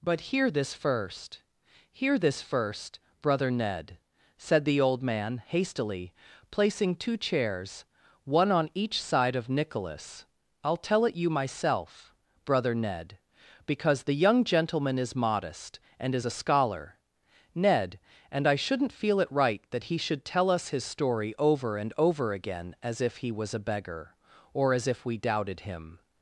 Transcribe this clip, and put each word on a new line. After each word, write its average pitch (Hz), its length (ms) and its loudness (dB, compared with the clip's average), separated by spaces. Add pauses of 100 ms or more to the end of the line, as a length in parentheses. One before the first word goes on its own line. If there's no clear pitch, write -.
'But 170 300 -2
hear 269 160 2
this 147 240 0
first - 680 -4 (480)
hear 277 260 0
this 165 240 2
first, - 560 -4 (240)
brother 139 300 2
Ned,' 98 480 -2 (360)
said 151 300 2
the 143 160 4
old 131 220 4
man, 113 420 -2
hastily, 107 680 -2 (380)
placing 202 460 2
two 233 220 -4
chairs, 104 680 -2 (400)
one 170 260 4
on 165 220 2
each 214 260 -2
side 127 360 2
of 117 120 -2
Nicholas: 120 760 -4 (380)
'I'll 165 180 -2
tell 220 240 4
it 233 100 0
you 170 140 0
myself, 135 880 -2 (300)
brother 127 280 4
Ned, 101 440 -4 (480)
because 147 380 2
the 143 120 0
young 208 300 6
gentleman 156 520 2
is 127 160 -2
modest, 107 680 -2 (180)
and 131 160 -4
is 120 120 -2
a 120 140 -4
scholar, 113 600 0 (560)
Ned, 131 420 2 (320)
and 143 160 -2
I 143 80 6
shouldn't 262 380 0
feel 208 280 0
it 175 120 0
right 131 400 2
that 120 140 -6
he 165 120 -2
should 151 260 -4
tell 185 280 2
us 175 160 0
his 131 160 -4
story 110 560 -2
over 131 360 2
and 104 220 -4
over 147 360 2
again 87 500 -8
as 120 180 -4
if 120 160 -2
he 120 140 -4
was 107 200 -4
a 104 140 -6
beggar, 92 480 -6 (400)
or 135 200 2
as 123 120 0
if 127 180 -2
we 117 140 -2
doubted 104 440 -2
him. 82 360 -12 (240)